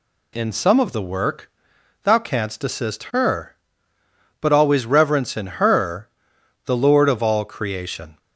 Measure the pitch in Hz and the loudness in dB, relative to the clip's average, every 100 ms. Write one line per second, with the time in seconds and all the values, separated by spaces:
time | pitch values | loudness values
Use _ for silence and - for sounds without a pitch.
0 | _ _ _ 117 113 101 180 247 202 117 | _ _ _ -6 -4 0 2 2 2 -4
1 | 90 92 117 - - _ _ _ _ _ | -4 -2 -4 -4 -20 _ _ _ _ _
2 | - 226 226 123 110 - 131 - 113 - | 0 0 0 -4 -4 -6 -8 -4 -6 -6
3 | - 254 247 87 80 _ _ _ _ _ | -6 -2 0 -2 -8 _ _ _ _ _
4 | _ _ _ _ 151 147 147 143 113 143 | _ _ _ _ 2 4 4 2 2 2
5 | 151 147 123 113 95 - 214 170 90 87 | 4 0 -2 -6 -8 -2 2 2 -2 -6
6 | - _ _ _ _ _ - 123 139 147 | -12 _ _ _ _ _ -4 0 4 4
7 | 143 117 113 107 104 - 104 95 90 - | 4 2 0 0 -4 -8 -6 -6 -8 -12
8 | 82 78 _ | -14 _ _